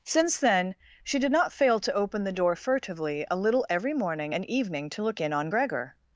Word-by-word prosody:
Since 325 +1 +2
then 190 -7 +3 0.3
she 280 - -1
did 275 +1 +2
not 335 +4 +3
fail 245 -5 +4
to - - -1
open 205 +1 -1
the 195 - -2
door 180 -2 +1
furtively 165 - -3
a - - +2
little 220 +7 +2
every 175 +12 0
morning 160 - -2
and 180 - -2
evening 175 - -2
to 210 +9 -6
look 225 -4 -2
in 150 -2 -1
on 150 +2 -1
Gregor. 250 +10 -1
200 Hz, 215 wpm, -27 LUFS, 165-260 Hz, 0.3 s, fail